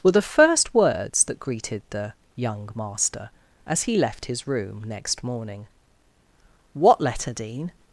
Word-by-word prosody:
were 185 Hz, -, +7 dB
the 210 Hz, -, +5 dB
first 315 Hz, +8 st, +5 dB
words -, -, +4 dB
that -, -, -8 dB
greeted 110 Hz, -5 st, -7 dB
the 105 Hz, +1 st, -8 dB, 0.2 s
"young 105 Hz, -4 st, -6 dB
master" 105 Hz, -2 st, -2 dB, 0.4 s
as 155 Hz, +2 st, +1 dB
he 235 Hz, -4 st, -1 dB
left -, -, -1 dB
his 120 Hz, -1 st, -6 dB
room 110 Hz, -5 st, -5 dB
next 105 Hz, +2 st, -4 dB
morning. 110 Hz, -4 st, -9 dB, 1.1 s
"What -, -, +6 dB
letter, 125 Hz, -, -3 dB
Dean? 120 Hz, +10 st, -9 dB
115 Hz, 145 wpm, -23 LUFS, 105-145 Hz, 1.1 s, were